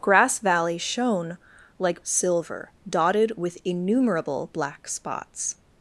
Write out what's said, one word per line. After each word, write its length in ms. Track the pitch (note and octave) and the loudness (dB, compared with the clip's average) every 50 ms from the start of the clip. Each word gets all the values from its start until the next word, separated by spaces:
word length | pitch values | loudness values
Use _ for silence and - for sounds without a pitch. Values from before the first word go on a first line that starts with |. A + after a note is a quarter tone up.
Grass 380 | - G3+ G3 F#3+ A#3+ C4 - - | 4 6 6 6 6 4 0 0
Valley 400 | A3+ G3 F3 E3+ E3+ E3+ E3+ E3+ | 2 2 2 2 2 -2 -4 -4
shone 580 | - - - A#3+ B3 B3 G#3+ F3 E3+ E3 E3+ - _ - - - - _ _ | -4 -6 -4 -2 0 0 0 0 -2 -6 -10 -12 _ -20 -20 -20 -20 _ _
like 260 | _ F#3 F3 F3 - _ | _ -2 -2 -2 -2 _
silver 720 | - - - - F3+ F3 E3+ D#3 - G2 F2+ - - _ _ _ | -2 -2 0 2 2 2 0 0 -4 -10 -12 -12 -16 _ _ _
dotted 440 | G#3 - F3 D#3+ F3 G3+ G#3 A3 A3+ - | -2 0 2 2 4 4 4 2 2 0
with 200 | - F3 F3 - - _ | -4 -4 -6 -6 -6 _
innumerable 840 | F#3 F3 F3 F3+ F#3+ A3 C4 C4 A#3 F3+ D#3+ D3+ D#3 C#3 C3 D3+ - | -4 -4 -2 0 2 2 4 4 2 2 0 -2 -2 -4 -4 -4 -6
black 360 | - E3 D3 C#3+ D3+ - - - | -4 -4 -4 -4 -6 -12 -12 -10
spots. 680 | - - _ - - - - _ _ - - - - _ _ _ _ _ | -10 -8 _ -8 -8 -8 -8 _ _ -8 -8 -8 -8 _ _ _ _ _